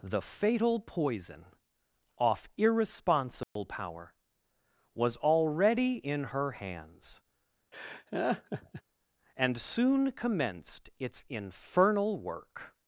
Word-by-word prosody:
The 95 Hz, +1 st, -2 dB
fatal 230 Hz, -, +1 dB
poison 145 Hz, -, -4 dB, 0.7 s
off 115 Hz, -4 st, +1 dB
irresponsible 175 Hz, -, +1 dB
power 85 Hz, -2 st, -9 dB, 0.8 s
was 120 Hz, 0 st, +1 dB
already 170 Hz, -, +4 dB
in 145 Hz, -5 st, -3 dB
her 140 Hz, 0 st, -1 dB
hands, 90 Hz, -4 st, -12 dB, 2.2 s
and 125 Hz, -2 st, +2 dB
soon 265 Hz, -, +2 dB
commenced 140 Hz, -, -3 dB
its 130 Hz, -2 st, -7 dB
infernal 185 Hz, -, +2 dB
work. -, -, -11 dB
145 Hz, 80 wpm, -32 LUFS, -, 2.2 s, already